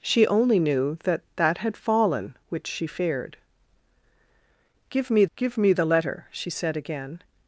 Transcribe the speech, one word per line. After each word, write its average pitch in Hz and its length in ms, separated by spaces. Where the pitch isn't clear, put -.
She 226 220
only 226 320
knew 147 460
that 175 180
that 170 240
had 220 180
fallen 165 580
which 160 160
she - 220
feared." 151 500
Give 262 220
me 214 240
give 240 240
me 202 140
the 170 120
letter," 165 460
she - 180
said 160 260
again. 147 480